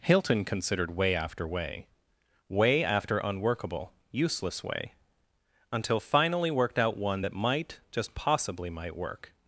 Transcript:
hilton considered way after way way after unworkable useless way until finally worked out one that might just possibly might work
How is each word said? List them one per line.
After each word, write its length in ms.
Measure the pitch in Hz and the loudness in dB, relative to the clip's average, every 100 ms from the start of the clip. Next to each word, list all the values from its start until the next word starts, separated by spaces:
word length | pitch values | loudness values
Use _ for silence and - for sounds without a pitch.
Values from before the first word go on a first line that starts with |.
hilton 440 | - 185 - 113 | 6 4 6 0
considered 460 | 98 98 - 92 85 | 2 -4 -2 -2 -2
way 220 | 85 95 | 2 2
after 340 | 87 80 - 80 | 2 -2 -6 -4
way 400 | 87 78 - - _ _ _ _ _ _ | -4 -4 -8 -16 _ _ _ _ _ _
way 340 | 95 117 147 | 4 6 4
after 360 | - 104 - 104 | 2 0 0 0
unworkable 760 | 101 98 110 120 85 82 80 _ _ | 0 0 0 0 -4 -6 -8 _ _
useless 520 | 117 160 - 90 - | -4 -2 -2 -4 -6
way 300 | - - - _ _ _ _ _ _ _ _ | -6 -6 -8 _ _ _ _ _ _ _ _
until 280 | 117 - 113 | -6 0 -2
finally 500 | - 147 165 175 165 | 4 2 4 0 0
worked 300 | 139 123 - | 2 2 2
out 180 | 113 - | 2 2
one 240 | 101 98 | -2 0
that 120 | 95 | -2
might 480 | 95 117 143 165 - _ | -2 -2 -2 -4 -16 _
just 240 | - - | -6 -6
possibly 540 | - - 151 - 92 87 | -4 0 0 -2 -6 -8
might 260 | 82 85 | -6 -8
work 380 | 82 87 - - _ | -6 -8 -8 -18 _